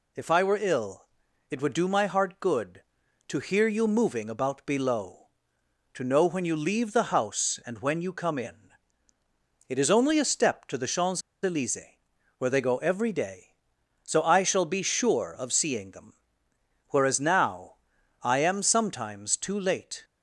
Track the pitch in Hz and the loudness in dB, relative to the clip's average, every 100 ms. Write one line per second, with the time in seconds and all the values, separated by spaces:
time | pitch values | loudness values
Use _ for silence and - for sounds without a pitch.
0 | _ - 127 170 190 202 202 143 104 92 | _ -14 2 2 4 0 2 0 0 -10
1 | _ _ _ _ _ 139 143 143 185 196 | _ _ _ _ _ -4 -2 0 0 2
2 | 202 190 196 - 185 131 95 90 _ _ | 2 0 0 -2 0 0 -2 -12 _ _
3 | _ _ - 151 - 196 220 214 226 214 | _ _ -6 -6 -2 0 2 2 0 2
4 | 208 120 107 113 135 139 - 139 131 117 | 2 -2 -8 -2 -2 -2 -4 -2 0 -2
5 | 92 - _ _ _ _ _ _ _ - | -4 -16 _ _ _ _ _ _ _ -8
6 | 127 139 175 180 170 160 151 214 226 233 | 2 4 4 0 -2 -2 0 -2 0 0
7 | 208 170 107 - - - - 113 131 165 | 2 0 0 -4 -4 -6 -10 -4 -2 -2
8 | 180 175 170 143 110 90 _ _ _ _ | -4 -4 -4 -4 -8 -12 _ _ _ _
9 | _ _ _ _ _ _ _ 127 135 214 | _ _ _ _ _ _ _ 0 4 4
10 | 269 311 277 - 214 - - 127 123 - | 4 2 0 2 2 0 -8 -6 -4 -2
11 | 180 175 - _ 190 160 120 95 85 _ | -2 -2 -10 _ -4 -2 -4 -6 -10 _
12 | _ _ _ _ 127 135 131 127 156 190 | _ _ _ _ 0 2 2 0 0 -2
13 | 233 160 101 95 _ _ _ _ _ _ | -2 -2 -6 -8 _ _ _ _ _ _
14 | - 156 160 180 180 196 165 190 165 - | -2 0 4 4 4 0 0 -2 -2 0
15 | 240 135 85 107 127 - 165 117 98 90 | 2 0 -2 -8 -2 -2 0 -4 -6 -18
16 | 104 _ _ _ _ _ _ _ _ 143 | -20 _ _ _ _ _ _ _ _ 2
17 | 135 127 147 185 123 90 90 _ _ _ | 4 2 2 2 2 -2 -16 _ _ _
18 | _ _ 120 131 160 196 190 226 214 131 | _ _ 0 2 2 0 0 2 0 -6
19 | 107 101 104 - - 202 190 135 - - | -10 -10 -4 -4 -2 -2 -2 -2 -6 -16
20 | - _ | -16 _